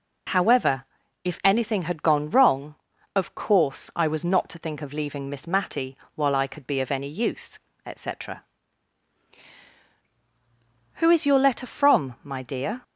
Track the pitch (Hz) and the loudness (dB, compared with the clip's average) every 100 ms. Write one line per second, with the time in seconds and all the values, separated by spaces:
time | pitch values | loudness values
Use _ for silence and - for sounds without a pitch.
0 | _ _ - 185 185 247 160 135 _ _ | _ _ -2 2 4 4 4 -2 _ _
1 | _ _ 180 - 202 214 226 208 165 165 | _ _ -6 0 2 2 0 -2 -2 -2
2 | 160 147 151 226 226 135 147 - _ _ | 2 2 2 4 4 2 -6 -16 _ _
3 | _ 196 180 - - 202 143 - - - | _ -4 -4 -10 2 4 4 -2 -8 -2
4 | 160 156 175 185 - 160 160 151 143 147 | -2 0 0 0 0 -10 -8 -8 -6 -4
5 | 147 143 139 139 - 190 190 143 131 135 | -4 -4 -6 -8 -10 -12 -10 -8 -8 -14
6 | _ - 147 139 135 - - 139 131 135 | _ -4 0 0 -2 -8 -6 -4 -2 -4
7 | 143 156 - - - - _ _ - - | -6 -4 -4 -4 -12 -14 _ _ -14 -8
8 | 131 - - 95 _ _ _ _ _ _ | -8 -8 -10 -12 _ _ _ _ _ _
9 | _ _ _ _ - - - _ _ _ | _ _ _ _ -20 -20 -20 _ _ _
10 | _ _ _ _ _ _ _ _ _ - | _ _ _ _ _ _ _ _ _ 0
11 | 330 339 285 277 269 - 254 - 285 220 | 4 4 4 4 4 0 -10 2 4 4
12 | 135 120 147 135 127 131 143 247 _ | 2 -8 -8 -8 -6 -4 -4 -6 _